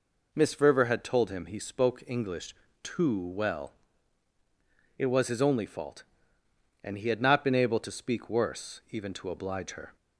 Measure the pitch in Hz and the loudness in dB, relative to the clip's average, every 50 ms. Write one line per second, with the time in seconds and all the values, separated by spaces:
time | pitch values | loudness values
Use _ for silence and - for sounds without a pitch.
0 | _ _ _ _ _ _ _ 151 151 - - - 143 147 135 131 123 117 120 107 | _ _ _ _ _ _ _ 2 2 2 4 6 6 6 8 6 4 4 2 -2
1 | - - - 123 113 98 98 90 85 85 104 104 - - - - 127 127 123 - | -2 0 2 2 2 2 -2 -8 -8 -8 -10 -10 -10 -10 0 2 2 2 2 -2
2 | - - 123 120 113 98 87 78 - - - _ _ _ _ _ - - - - | -10 -6 -4 -4 -4 -4 -6 -8 -8 -12 -18 _ _ _ _ _ -16 -10 -2 0
3 | 175 147 110 95 87 87 92 98 107 104 87 76 69 - _ _ _ _ _ _ | 2 2 2 0 -4 -6 -4 -2 -2 -2 -2 -4 -8 -12 _ _ _ _ _ _
4 | _ _ _ _ _ _ _ _ _ _ _ _ _ _ _ _ _ _ _ - | _ _ _ _ _ _ _ _ _ _ _ _ _ _ _ _ _ _ _ -4
5 | 135 131 123 131 123 120 120 110 139 143 139 117 98 - - - 78 71 - - | -2 2 2 2 2 0 0 2 2 2 2 2 -2 -4 -6 -10 -10 -10 -12 -16
6 | - _ _ _ _ _ _ _ _ _ _ _ _ _ _ _ - 104 101 104 | -20 _ _ _ _ _ _ _ _ _ _ _ _ _ _ _ -10 -10 -8 -4
7 | 104 117 110 104 123 135 143 143 - 135 127 127 127 113 113 107 - 107 - - | -2 -2 -2 2 4 4 4 4 4 2 4 4 4 2 2 -2 -2 -4 -12 -8
8 | - - 120 104 - - 104 117 113 80 65 - - - - - _ _ - 110 | -4 -4 -4 -4 -4 -2 0 0 0 0 -2 -10 -12 -14 -16 -18 _ _ -10 -8
9 | 101 101 92 - - 92 85 - 95 95 95 95 90 - - - 76 - - _ | -8 -8 -10 -8 -8 -8 -8 -6 -6 -6 -6 -6 -6 -8 -12 -12 -14 -16 -18 _
10 | _ _ _ | _ _ _